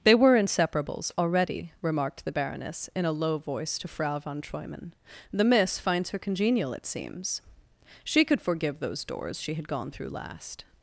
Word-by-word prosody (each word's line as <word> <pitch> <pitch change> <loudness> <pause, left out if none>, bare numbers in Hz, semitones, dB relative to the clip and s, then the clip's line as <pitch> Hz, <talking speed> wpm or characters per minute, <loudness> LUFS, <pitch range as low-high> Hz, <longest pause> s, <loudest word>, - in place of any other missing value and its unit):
"They 220 +1 +11
were 260 +1 +9
inseparables 165 -8 +1
already," 175 -1 +1
remarked 150 -4 -2
the - - -3
baroness 145 +2 -4
in 185 -2 0
a 160 - +2
low 160 0 0
voice 150 +1 -3
to - - -7
Frau 150 -3 -3
von 145 0 -7
Treumann. 170 +3 -10 0.4
"The 205 - +3
Miss 220 -5 +5
finds 180 -1 0
her 200 - -5
congenial, 200 - +1
it - - -11
seems." 185 +2 -4 0.6
She 310 0 +6
could 295 -3 +3
forgive 160 -4 -1
those - - -4
doors - - -6
she 155 - -4
had 160 -1 -6
gone 140 -6 -4
through - - -9
last. - - -10
170 Hz, 175 wpm, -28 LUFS, 150-195 Hz, 0.6 s, They